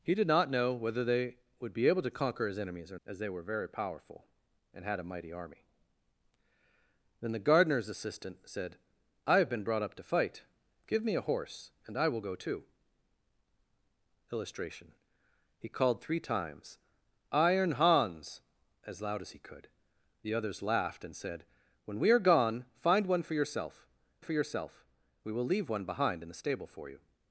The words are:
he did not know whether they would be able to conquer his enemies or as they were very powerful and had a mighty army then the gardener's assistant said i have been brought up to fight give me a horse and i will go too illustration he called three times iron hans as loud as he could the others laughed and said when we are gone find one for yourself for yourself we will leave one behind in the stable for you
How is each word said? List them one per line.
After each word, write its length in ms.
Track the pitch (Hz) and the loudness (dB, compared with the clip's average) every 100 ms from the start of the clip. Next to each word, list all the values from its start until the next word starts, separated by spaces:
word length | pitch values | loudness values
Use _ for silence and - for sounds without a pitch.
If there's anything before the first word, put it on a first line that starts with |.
he 120 | - | 0
did 120 | 196 175 | 2 4
not 220 | 156 147 | 4 4
know 240 | 127 123 | 2 2
whether 300 | 123 113 117 | 2 0 0
they 340 | 120 123 123 - _ _ | 2 2 2 -6 _ _
would 140 | 117 | -6
be 140 | 95 131 | 2 4
able 140 | 185 | 4
to 100 | 131 | 0
conquer 360 | - 135 - 107 | -2 -2 0 -2
his 120 | 98 | -2
enemies 320 | 95 87 82 | -4 -6 -10
or 60 | 92 - | -12 -10
as 120 | 95 | -6
they 100 | 104 | -4
were 140 | 90 | -4
very 260 | 85 107 90 | -4 -4 -4
powerful 580 | - 101 80 _ 82 _ _ _ _ _ | -4 -4 -6 _ -20 _ _ _ _ _
and 100 | - | -10
had 140 | 98 98 | -4 -4
a 60 | |
mighty 280 | 87 90 80 | -4 -8 -8
army 320 | 87 85 - _ _ _ _ _ _ _ _ _ _ _ _ _ _ _ _ | -10 -10 -14 _ _ _ _ _ _ _ _ _ _ _ _ _ _ _ _
then 120 | 117 | -4
the 60 | 113 | 0
gardener's 500 | 101 160 170 135 101 | 6 6 6 2 -2
assistant 600 | 95 107 - 98 90 - | -6 -8 -6 -10 -12 -10
said 280 | 104 90 82 _ _ _ _ - | -8 -8 -10 _ _ _ _ 2
i 120 | 180 | 4
have 100 | 127 | 4
been 160 | 117 | -2
brought 180 | 101 110 | 0 0
up 120 | 104 | -2
to 80 | - | -6
fight 420 | - 175 101 - _ _ _ _ - | 0 2 2 -4 _ _ _ _ -2
give 180 | 220 | 0
me 100 | 226 | 2
a 60 | 160 | -2
horse 500 | - 117 73 - - _ - | 0 -2 -4 -14 -18 _ -10
and 100 | 110 | -2
i 120 | 160 | 0
will 120 | 117 | 0
go 140 | 98 | -4
too 300 | 92 165 95 - _ _ _ _ _ _ _ _ _ _ _ _ _ _ _ _ | -6 -6 -6 -8 _ _ _ _ _ _ _ _ _ _ _ _ _ _ _ _
illustration 640 | 117 98 - 85 - 82 _ _ _ _ _ _ _ | -6 -6 -6 -8 -8 -20 _ _ _ _ _ _ _
he 100 | - | -12
called 340 | - 131 113 | 2 2 2
three 180 | - 160 | -2 -4
times 580 | - 110 80 73 - - _ _ _ _ _ | -2 -2 -2 -10 -18 -20 _ _ _ _ _
iron 420 | 143 170 190 185 | 2 4 4 2
hans 680 | 127 170 160 107 80 76 - _ _ _ _ | 4 6 6 4 -4 -14 -18 _ _ _ _
as 180 | - 87 | -12 -6
loud 180 | 104 104 | -4 -4
as 100 | 90 | -8
he 80 | - | -14
could 300 | - 73 - _ _ _ _ _ | -16 -16 -18 _ _ _ _ _
the 120 | 107 | -2
others 280 | 113 107 90 | -2 -2 -4
laughed 420 | 101 110 87 - | 0 0 0 -6
and 100 | 87 | -14
said 300 | 80 98 85 - _ _ _ | -8 -8 -8 -12 _ _ _
when 160 | - 104 | -8 0
we 100 | 180 | 4
are 80 | 240 | 6
gone 480 | 185 156 113 113 123 | 8 6 6 0 -8
find 320 | _ 170 196 190 | _ 2 2 2
one 160 | 180 | 0
for 120 | 165 | 0
yourself 520 | 156 143 - 80 - _ _ _ _ | -2 -2 -2 -6 -10 _ _ _ _
for 120 | - | -4
yourself 520 | 156 143 104 78 - _ _ _ _ | -2 0 -2 -6 -12 _ _ _ _
we 100 | 110 | -6
will 120 | 110 | -2
leave 240 | 123 202 143 | 0 0 0
one 160 | 107 | -2
behind 380 | 90 90 139 87 | -2 0 0 0
in 60 | 82 | -8
the 60 | |
stable 320 | 82 147 123 87 | -6 -4 -4 -6
for 220 | - 71 | -10 -12
you 100 | 69 _ _ _ | -12 _ _ _